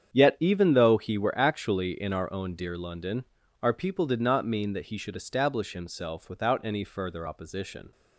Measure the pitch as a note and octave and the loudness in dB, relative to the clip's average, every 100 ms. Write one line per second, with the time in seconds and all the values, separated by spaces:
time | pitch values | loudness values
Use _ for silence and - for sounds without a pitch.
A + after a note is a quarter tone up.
0 | _ B2 C#3+ - E3+ G3+ F#3+ C3 A#2 A2 | _ 6 6 6 0 4 6 8 8 6
1 | - G#2+ G2+ A2 C#3 - - F#2+ F#2 E2+ | 2 0 0 2 2 2 -2 0 -2 -4
2 | G2+ F#2+ F#2 G2 F#2 E2+ F2 F2 F2 E2+ | -4 -2 -2 -6 -6 -6 -8 -6 -8 -8
3 | F2+ A#2 - _ _ _ B2 A#2 F#3 F#3+ | -6 -6 -8 _ _ _ -2 0 -4 -2
4 | D#3 A#2+ A#2+ C3 A#2 A2 G#2 F#2+ - G#2+ | -2 0 2 2 0 -2 -2 -6 -8 -10
5 | - F#2+ - B2+ C#3+ B2 G2+ F2+ F2 - | -8 -10 -6 -2 -2 -2 -6 -8 -10 -8
6 | E2+ E2 - - A2+ B2+ A2 G#2 F#2+ - | -8 -8 -12 -4 0 0 -2 -4 -6 -6
7 | F#2 E2 E2 - E2+ G2 F#2+ - - _ | -6 -6 -10 -10 -10 -8 -8 -12 -18 _
8 | _ | _